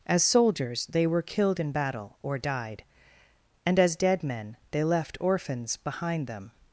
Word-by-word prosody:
As 175 -1 +4
soldiers 145 - +4
they 165 0 +2
were 170 +1 +1
killed 190 +1 0
in 155 -3 -2
battle, 135 -8 -4
or 140 0 -3
died, 120 -6 -5 0.8
and 180 +2 +3
as 180 -3 +6
dead 185 0 +2
men 115 -5 -6
they 150 0 0
left 165 0 0
orphans 140 -11 -1
behind 160 0 -4
them. 110 -2 -11
150 Hz, 160 wpm, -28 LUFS, 120-175 Hz, 0.8 s, as